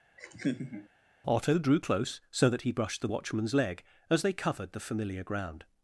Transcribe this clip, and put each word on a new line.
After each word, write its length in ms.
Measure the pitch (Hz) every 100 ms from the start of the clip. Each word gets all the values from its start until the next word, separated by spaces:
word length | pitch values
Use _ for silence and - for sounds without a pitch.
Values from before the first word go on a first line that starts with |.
| _ - - - 139 123 135 104 - _ _ _ -
Otto 300 | 120 - 165
drew 220 | 127 151
close 420 | - 98 127 - _
so 180 | - 127
that 120 | 120
he 100 | 123
brushed 300 | 113 107 -
the 60 | 107
watchman's 480 | 104 - 110 110
leg 300 | 139 113 87 _ _ _
as 140 | 160
they 100 | 196
covered 400 | 185 170 127 92
the 80 | 107
familiar 440 | - 110 104 95
ground. 420 | 92 101 92 78 - _